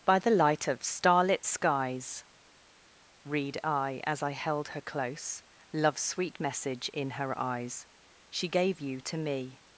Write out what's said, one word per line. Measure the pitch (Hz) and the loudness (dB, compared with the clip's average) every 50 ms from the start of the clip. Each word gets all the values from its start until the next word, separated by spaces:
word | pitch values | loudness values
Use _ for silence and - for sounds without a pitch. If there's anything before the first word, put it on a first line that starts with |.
| _ | _
By | - 190 | 4 4
the | 190 - 233 | 4 6 4
light | 226 185 156 147 156 - - | 6 6 6 6 4 2 0
of | 156 131 117 - | -2 -2 -2 -4
starlit | - - - - 185 175 180 180 185 190 - | -8 -6 4 6 6 6 6 6 4 2 0
skies | - - - - - 170 143 135 131 127 127 127 127 - - - - - - - - - - - - _ _ - - - - - - - _ _ - | 0 -6 -4 0 2 2 2 2 0 -2 -4 -6 -8 -10 -12 -12 -14 -18 -20 -20 -20 -20 -20 -20 -20 _ _ -20 -20 -20 -20 -20 -20 -20 _ _ -8
Read | 143 147 151 139 139 - - - | -2 -2 -2 -2 -2 -6 -4 -2
I, | 160 151 139 135 135 135 131 - | 0 0 0 0 -2 -4 -4 -2
as | - 151 139 | -2 -2 0
I | 147 143 | -2 -4
held | 139 - - 160 151 147 147 - | -2 -2 -2 0 0 0 -2 -4
her | - 147 | -8 -10
close, | - - - 147 131 123 143 - - - - - - _ - - - - | -10 -6 -4 -4 -2 -2 -4 -8 -10 -10 -10 -12 -14 _ -20 -20 -16 -6
Love's | - 156 151 151 143 - | -2 4 4 4 4 2
sweet | - - - - 185 175 - - | -6 -4 -2 -2 -2 -4 -2 -2
message | 175 139 135 - - 139 131 123 - - | -4 -2 -2 -2 -4 -4 -4 -4 -6 -6
in | - 147 139 135 | -4 -4 -4 -4
her | 120 135 139 135 131 | -4 -4 -4 -2 -2
eyes. | - 127 127 123 123 120 123 - - - - - - - - - - - - | -2 -2 -2 -2 -4 -4 -6 -8 -12 -14 -18 -20 -20 -20 -20 -20 -20 -20 -10
She | - - - | -6 -4 -4
gave | 170 - 175 180 196 185 - | 0 2 2 2 2 0 -2
you | 143 139 131 131 | -4 -6 -6 -6
to | - - - | -6 -6 -4
me | 160 156 151 139 131 127 131 127 - - - - | -4 -2 -2 -2 -2 -4 -6 -12 -18 -20 -20 -20